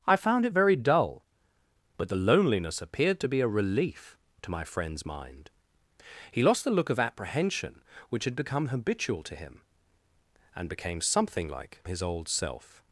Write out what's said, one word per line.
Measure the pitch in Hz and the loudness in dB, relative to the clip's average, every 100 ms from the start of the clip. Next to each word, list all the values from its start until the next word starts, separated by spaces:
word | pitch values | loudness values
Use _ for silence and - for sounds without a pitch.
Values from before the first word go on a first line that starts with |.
| - | 6
I | |
found | 190 214 247 | 4 6 2
it | 233 | 4
very | 180 196 170 | 4 6 6
dull, | 120 160 92 60 _ _ _ _ _ _ _ - | 4 4 2 -4 _ _ _ _ _ _ _ -6
but | 95 | -2
the | 98 | 2
loneliness | 95 160 180 101 82 - | 4 6 6 2 -2 -8
appeared | - - 165 190 | -8 0 0 2
to | 143 | 0
be | 135 | 0
a | 120 | 0
relief | 104 101 104 87 - - - _ _ | 2 2 0 -2 -6 -20 -20 _ _
to | - | -8
my | 85 | -8
friend's | 82 - 80 78 | -6 -6 -4 -6
mind. | 80 73 65 67 73 _ _ _ _ _ - - - | -8 -10 -12 -18 -20 _ _ _ _ _ -20 -20 -6
He | 120 | 4
lost | 139 247 | 4 4
the | 285 | 2
look | 196 - | 0 0
of | 123 | 0
apprehension | 117 - 101 139 196 - - - _ - - | 0 -4 -4 -2 0 -2 -8 -12 _ -20 -8
which | 117 | -4
had | 131 123 | -4 -6
become | 139 139 147 | -4 -2 -2
habitual | 127 113 233 - 90 | -2 -2 -2 -4 -6
to | - 73 | -6 -12
him, | 73 - _ _ _ _ _ _ _ _ _ | -14 -16 _ _ _ _ _ _ _ _ _
and | - 85 | -10 -8
became | - 90 85 | -6 -6 -4
something | - 208 220 - 80 | 0 0 0 -4 -6
like | 65 - - 87 | -8 -12 -16 -10
his | 90 | -6
old | 90 85 80 | -4 -4 -4
self. | - 80 60 - - _ | -4 -4 -8 -16 -20 _